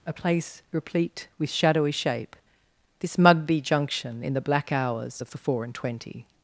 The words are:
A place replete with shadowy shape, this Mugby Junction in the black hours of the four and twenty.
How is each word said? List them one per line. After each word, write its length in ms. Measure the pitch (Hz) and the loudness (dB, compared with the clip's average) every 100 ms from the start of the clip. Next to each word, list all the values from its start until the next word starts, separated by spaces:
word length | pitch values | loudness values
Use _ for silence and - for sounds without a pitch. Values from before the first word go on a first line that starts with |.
A 80 | - | -10
place 520 | - 175 170 - - _ | -4 0 0 -2 -16 _
replete 560 | 165 - 170 170 - - _ | -6 -2 0 0 -4 -18 _
with 100 | 151 | -4
shadowy 420 | - 160 156 147 | 2 4 4 0
shape, 460 | 147 151 117 107 - _ _ _ _ _ _ | 0 -2 -4 -8 -18 _ _ _ _ _ _
this 180 | 180 - | -4 6
Mugby 440 | 175 165 156 160 | 8 8 4 -2
Junction 640 | 135 151 143 - 135 117 | 2 0 0 -4 -8 -8
in 120 | 123 | -4
the 60 | 135 | -2
black 300 | - 143 - | 0 -2 0
hours 520 | 139 127 113 123 - | -2 0 -4 -8 -10
of 100 | 120 | -12
the 80 | - | -6
four 240 | - 123 | -4 -4
and 100 | 117 | -4
twenty. 540 | 123 127 113 - 120 - _ | -8 -8 -8 -12 -16 -18 _